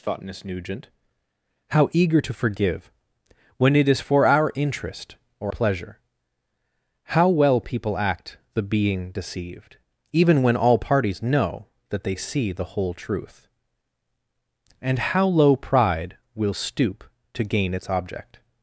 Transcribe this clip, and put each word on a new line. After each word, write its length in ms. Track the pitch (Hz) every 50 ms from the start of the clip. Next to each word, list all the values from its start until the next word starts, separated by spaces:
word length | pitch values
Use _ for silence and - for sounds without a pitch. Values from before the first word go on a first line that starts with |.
thought 220 | _ 107 92 - -
Miss 200 | 95 92 - -
Nugent; 460 | 95 90 92 87 - 95 123 - _ _ _ _ _ _ _ _ _ _ _ _ _ _ _ _ _
'how 180 | - 151 147 -
eager 300 | - 170 180 170 160 156
to 120 | - - 117
forgive, 580 | - - 113 101 - 101 92 80 - _ _ _ _ _ _ _ _ _ _ _ _ _ _ _
when 180 | _ 127 135 143
it 120 | 147 143
is 140 | 139 131 -
for 240 | - - 143 143 127
our 260 | 113 139 151 156 143 -
interest 600 | 147 147 147 127 - - 82 - - - - - _ _ _ _ _
or 140 | -
pleasure; 520 | 101 - - 117 104 95 90 85 - - _ _ _ _ _ _ _ _ _ _ _ _ _ _ _ _ _ _ _ _ _ _
how 240 | - - 160 175 185
well 300 | 180 147 143 143 131 120
people 360 | - - 127 113 - 107 98
act 400 | 85 104 98 87 - _ - - _ _ _
the 80 | _ 113
being 520 | 101 98 110 107 104 101 98 92 90 92
deceived, 680 | 92 98 90 - - 92 87 87 - - _ _ - _ _ _ _ _ _ _
even 320 | - 160 175 165 165 139
when 140 | 127 123 117
all 220 | 110 110 120 120 107
parties 440 | - - 143 139 123 104 90 -
know 460 | 113 117 139 143 107 85 92 - - _ _ _ _ _
that 120 | - 98
they 140 | - 98 95
see 340 | 92 - - - 147 120 101
the 240 | 87 - 90 - -
whole 180 | 107 95 90
truth; 540 | 87 - - - 107 85 - - _ _ _ _ _ _ _ _ _ _ _ _ _ _ _ _ _ _ _ _ _ _ _ _ _ _ _ _ _ _
and 180 | - 131 131 123
how 300 | - - - 185 190 190
low 260 | 180 160 147 143 139
pride 640 | - - - - 131 113 95 85 82 85 87 - _ _ _ _
will 180 | 107 107 101
stoop 560 | 95 - - - _ - 135 98 95 _ - - _ _ _ _
to 120 | _ - 113
gain 280 | 104 - 104 95 90
its 160 | 92 92 - -
object!' 520 | 95 90 90 92 - - - _ - _ _ _ _ _